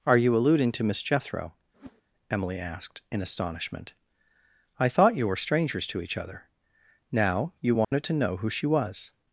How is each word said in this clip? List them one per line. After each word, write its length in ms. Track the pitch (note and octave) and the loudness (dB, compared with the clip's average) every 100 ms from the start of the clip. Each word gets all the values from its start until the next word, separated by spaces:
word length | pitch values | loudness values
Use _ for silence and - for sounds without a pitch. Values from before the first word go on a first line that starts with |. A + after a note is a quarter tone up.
"Are 140 | - B2 | 6 6
you 180 | B2 | 6
alluding 360 | A2+ B2+ D#3+ B2 | 4 4 4 2
to 100 | - | 2
Miss 160 | A2 G2 | 0 0
Jethro?" 540 | - C#3+ - F2 D#2+ _ _ _ - _ _ _ _ | 0 -2 -2 -8 -8 _ _ _ -20 _ _ _ _
Emily 280 | G#2 F#2 F#2 | -4 -2 -6
asked, 440 | F2 E2 - - _ | -8 -8 -12 -14 _
in 100 | G#2 | -4
astonishment. 720 | F#2 - F2 E2 - E2 E2 _ _ _ _ _ _ _ _ _ | -2 -2 -4 -6 -10 -10 -14 _ _ _ _ _ _ _ _ _
"I 100 | B2+ | 2
thought 300 | - G#3 G3+ | 6 4 4
you 100 | A2 | -2
were 80 | F#2 | -2
strangers 500 | - D#3 D#3+ F#2+ - | 0 0 0 -4 -4
to 140 | F#2 | -6
each 140 | E2+ - | -6 -8
other. 320 | F2 - _ _ _ _ _ _ _ | -8 -14 _ _ _ _ _ _ _
now, 400 | A#2 G2+ F2+ D#3 _ | 0 2 0 -4 _
you 160 | A#2+ | 0
wanted 300 | A2+ A2 C#3 | 2 2 0
to 80 | - | 0
know 240 | D#3 G#2+ F#2 | 0 0 0
who 120 | A2 | -4
she 180 | - C#3+ | -2 0
was." 440 | D3+ G#2 G#2+ - _ _ | 0 -2 -8 -14 _ _